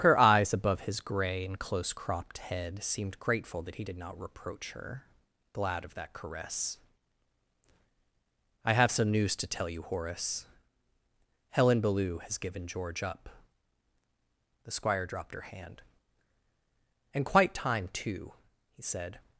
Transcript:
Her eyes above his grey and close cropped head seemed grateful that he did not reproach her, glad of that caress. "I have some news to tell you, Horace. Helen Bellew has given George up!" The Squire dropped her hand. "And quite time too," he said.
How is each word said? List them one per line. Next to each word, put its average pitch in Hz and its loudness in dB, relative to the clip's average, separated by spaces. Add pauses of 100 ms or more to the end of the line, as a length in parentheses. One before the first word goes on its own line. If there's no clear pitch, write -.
Her 165 8
eyes 107 8
above 98 2
his - -4
grey 92 -2
and 95 -6
close - -2
cropped - -4
head 90 -6
seemed 98 -4
grateful 110 -2
that 90 -10
he 110 -6
did 92 -8
not 87 -10
reproach - -10
her, - -10 (480)
glad 90 -2
of 85 -14
that 82 -10
caress. - -8 (1900)
"I 113 4
have 120 6
some 110 2
news 107 2
to - -6
tell - -4
you, 82 -6
Horace. - -6 (1040)
Helen 123 6
Bellew 98 2
has - -8
given 90 -6
George 87 -6
up!" 92 -8 (1300)
The - -18
Squire 101 0
dropped 87 -8
her - -12
hand. 87 -16 (1300)
"And 143 0
quite 190 6
time 113 -2
too," 90 -6 (400)
he - -20
said. 90 -8 (200)